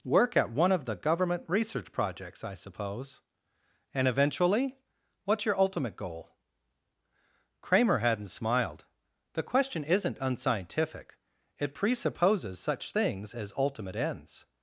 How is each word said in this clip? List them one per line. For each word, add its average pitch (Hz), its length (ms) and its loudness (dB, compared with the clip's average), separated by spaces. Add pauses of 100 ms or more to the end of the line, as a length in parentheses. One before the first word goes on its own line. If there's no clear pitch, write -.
Work 175 320 2
at 113 140 4
one 151 220 2
of 165 140 0
the 113 100 -2
Government 170 520 0
Research 185 440 -2
Projects, 95 520 -4
I 98 120 -8
suppose." 101 680 -8 (720)
"And 131 140 2
eventually? 175 680 2 (480)
What's 208 200 0
your 202 120 0
ultimate 180 380 0
goal?" 82 400 -8 (1300)
Kramer 196 380 4
hadn't 107 300 2
smiled. 110 560 0 (480)
"The 160 100 -2
question 254 400 0
isn't 160 360 0
unscientific. 123 1000 -2 (420)
It 143 160 -4
presupposes 175 840 0
such - 360 -4
things 120 440 -2
as 107 220 -6
ultimate 113 400 -2
ends." 117 480 -6 (180)